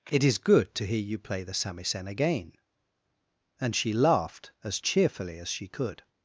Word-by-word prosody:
It 145 -3 +3
is 135 -7 +5
good 205 - +5
to 105 - -2
hear 110 +2 -1
you 105 +1 -5
play 95 -2 -6
the 95 - -12
samisen 95 0 -3
again," 100 - -1 1.1
and 120 -4 -1
she 110 - +1
laughed 120 +4 +2
as - - -2
cheerfully 100 - +1
as 85 0 -10
she - - -4
could. - - -6
105 Hz, 175 wpm, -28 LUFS, 95-130 Hz, 1.1 s, is